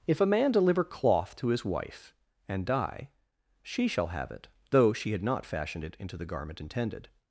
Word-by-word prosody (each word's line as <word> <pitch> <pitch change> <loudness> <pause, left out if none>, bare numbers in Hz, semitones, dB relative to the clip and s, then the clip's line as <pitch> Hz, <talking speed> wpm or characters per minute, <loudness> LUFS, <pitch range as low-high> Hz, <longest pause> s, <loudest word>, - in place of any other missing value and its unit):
If 160 -2 +3
a 195 - +7
man 220 +8 +4
deliver 185 -5 +5
cloth 100 - +1
to 125 - -3
his 120 0 +1
wife, 95 -6 -6 0.3
and 95 -1 -4
die, 130 +1 -2 0.5
she 245 -2 -1
shall 85 - 0
have 85 0 -6
it, - - -15 0.2
though 120 -6 +7
she 110 - -4
had 105 -4 -2
not 125 +5 -1
fashioned 85 - -5
it 80 +3 -9
into 95 -2 -10
the 85 - -8
garment 80 -1 -8
intended. 110 +9 -5
115 Hz, 195 wpm, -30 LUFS, -, 0.5 s, a